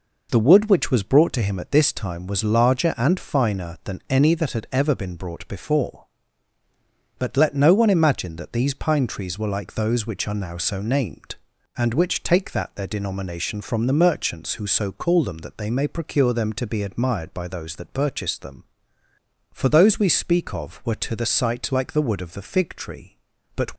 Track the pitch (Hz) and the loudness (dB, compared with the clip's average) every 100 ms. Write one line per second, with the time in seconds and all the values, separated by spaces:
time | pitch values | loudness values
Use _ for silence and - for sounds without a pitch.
0 | _ _ _ 117 113 196 202 175 - 120 | _ _ _ 2 8 6 8 2 4 0
1 | - 139 170 123 101 95 82 151 151 - | 4 4 4 0 -2 -2 2 2 2 -2
2 | 101 87 92 101 107 113 120 131 165 - | -6 -6 -4 -2 0 4 4 2 -2 0
3 | 127 185 - 143 113 98 85 82 - 95 | 0 0 -2 0 0 -2 -6 -8 -8 -8
4 | _ 131 151 165 147 117 - 127 147 123 | _ 4 4 2 0 -4 -2 0 0 0
5 | 92 87 90 82 - 95 - 151 98 - | -4 -6 -8 -8 -10 -10 -2 -2 -2 -8
6 | _ _ _ _ _ _ _ _ _ _ | _ _ _ _ _ _ _ _ _ _
7 | _ _ 123 135 151 143 147 202 220 180 | _ _ -2 2 2 4 4 6 4 4
8 | 160 123 87 82 78 117 135 - - 151 | 2 0 -6 -8 -4 -2 -2 -2 0 0
9 | 123 - 95 98 107 98 95 - 110 120 | 0 -2 -8 -4 -2 -2 -4 -2 0 0
10 | 107 101 - 107 90 87 - 98 104 139 | -2 -6 -4 -4 -4 -4 -4 -4 -2 -2
11 | 101 - _ - _ _ _ - 120 123 | -2 -8 _ -18 _ _ _ -2 0 2
12 | 175 - - 185 - 107 90 - 95 104 | 0 -2 0 0 2 -6 -6 -6 -6 -4
13 | 101 95 92 85 - 104 - 110 120 143 | -4 -4 -6 -6 -6 -8 -4 -2 2 4
14 | 175 - - 82 - - 104 - 101 - | 4 2 -6 -8 -10 -8 -4 -2 -2 -2
15 | - 175 110 80 82 - 107 123 143 - | 2 2 2 -4 -12 -8 -4 -2 -2 -4
16 | 156 147 123 117 107 107 110 110 101 - | -2 2 4 2 -2 -2 -4 -2 -4 -2
17 | 131 101 80 - 87 87 80 - 87 135 | -2 -2 -4 -6 -6 -6 -8 -10 -8 -2
18 | 143 - 85 - 73 65 - _ _ _ | -2 -2 -8 -8 -12 -14 -20 _ _ _
19 | _ _ _ _ _ - 131 151 208 - | _ _ _ _ _ -2 4 6 6 4
20 | 202 - - 175 - 87 76 - - 110 | 0 0 0 0 0 -6 -8 -6 -6 -4
21 | - 110 117 - 120 123 - 131 131 151 | -4 -4 -2 -2 -2 -2 -2 -2 0 -2
22 | 143 95 87 - - 185 180 - - 76 | 0 -2 -4 -10 -4 -2 -2 -8 -12 -12
23 | 90 _ _ _ _ - 117 | -14 _ _ _ _ -4 -4